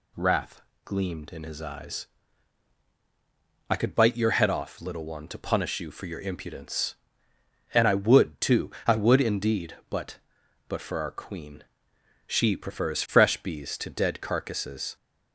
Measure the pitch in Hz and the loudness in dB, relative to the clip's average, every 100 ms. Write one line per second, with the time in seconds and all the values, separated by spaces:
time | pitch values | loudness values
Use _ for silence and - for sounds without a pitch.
0 | _ - 92 87 - - _ _ - 98 | _ 0 2 2 0 -20 _ _ -4 -2
1 | 92 82 76 82 78 76 78 71 73 - | -2 -4 -8 -10 -10 -8 -8 -8 -10 -10
2 | - _ _ _ _ _ _ _ _ _ | -12 _ _ _ _ _ _ _ _ _
3 | _ _ _ _ _ _ _ - 107 - | _ _ _ _ _ _ _ -2 0 4
4 | 113 117 113 - 104 82 73 - 87 85 | 4 4 0 2 2 2 -6 -10 -8 -6
5 | 78 78 78 - - 107 87 - 82 - | -8 -10 -10 -12 0 0 0 -4 -8 -10
6 | 87 82 98 90 87 69 - - - - | -10 -6 -6 -6 -8 -12 -8 -6 -6 -8
7 | _ _ _ _ _ _ _ 120 113 98 | _ _ _ _ _ _ _ 2 2 2
8 | 101 131 98 - - 117 76 - - 113 | 8 8 6 -2 2 2 2 -2 0 4
9 | 107 131 120 104 107 104 82 - _ 92 | 4 4 4 0 0 0 -4 -14 _ -6
10 | - - _ _ _ _ _ 92 - 85 | -6 -16 _ _ _ _ _ -8 -4 -6
11 | 76 - - 95 76 71 - _ _ _ | -6 -8 -10 -10 -10 -16 -20 _ _ _
12 | _ _ _ - 113 98 - - 85 78 | _ _ _ 0 2 2 -4 -4 -2 -2
13 | - 120 104 - 95 76 69 - 87 80 | 4 6 6 4 -6 -6 -8 -8 -8 0
14 | 92 85 - 85 - 82 - - - - | -2 -2 -6 -6 -4 -8 -8 -10 -12 -14
15 | _ _ _ | _ _ _